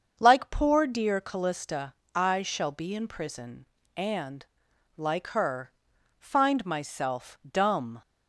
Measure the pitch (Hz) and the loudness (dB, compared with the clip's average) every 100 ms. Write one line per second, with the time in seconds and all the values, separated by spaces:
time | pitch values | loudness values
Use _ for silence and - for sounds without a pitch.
0 | _ _ 233 262 - - 294 294 302 233 | _ _ 8 8 4 0 4 4 2 0
1 | 214 196 - 190 180 175 - 151 139 _ | 0 0 -4 -4 -2 -4 -6 -6 -6 _
2 | _ 175 185 190 190 - 156 143 170 214 | _ -2 0 0 -2 -2 -4 -4 -6 -6
3 | 220 - 151 - 123 127 131 _ _ - | -8 -6 -8 -8 -12 -14 -20 _ _ -6
4 | 202 202 135 139 - _ _ _ _ - | -4 -4 -6 -12 -18 _ _ _ _ -6
5 | 156 170 - 220 165 127 131 _ _ _ | -2 -2 -2 0 0 -2 -10 _ _ _
6 | _ _ - 277 269 277 180 151 143 - | _ _ -2 2 4 2 -2 -4 -6 -4
7 | 135 127 - - 143 190 202 185 117 117 | -2 -4 -8 -20 -4 2 2 2 -4 -12
8 | _ _ | _ _